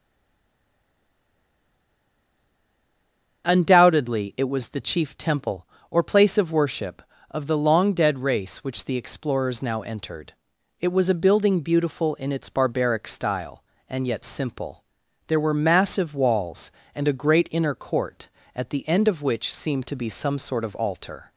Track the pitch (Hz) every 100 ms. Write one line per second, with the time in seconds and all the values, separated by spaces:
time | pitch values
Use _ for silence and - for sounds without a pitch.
0 | _ _ _ _ _ _ _ _ _ _
1 | _ _ _ _ _ _ _ _ _ _
2 | _ _ _ _ _ _ _ _ _ _
3 | _ _ _ _ 175 180 165 180 180 160
4 | 120 113 101 - 131 135 120 139 - 175
5 | 151 - - 143 117 95 _ _ _ 170
6 | 160 202 202 - 165 160 143 - 98 -
7 | _ _ _ 151 143 156 151 165 202 175
8 | 151 135 135 117 95 - 139 - - 127
9 | - - 151 135 131 120 127 113 107 110
10 | - 82 73 _ _ _ _ _ 180 185
11 | 180 175 190 208 202 185 143 170 160 -
12 | 160 - 139 135 - - 131 120 123 113
13 | - - 113 98 78 - _ _ _ 131
14 | 127 107 - - 131 - 80 - _ _
15 | _ _ - 156 156 151 156 175 196 -
16 | 165 147 127 110 87 - - _ _ -
17 | 143 135 147 160 170 165 160 131 - 147
18 | 95 _ - _ _ - 123 143 147 180
19 | 214 165 143 113 - - 160 139 127 135
20 | 117 - 147 139 - 123 110 - 110 92
21 | - 71 -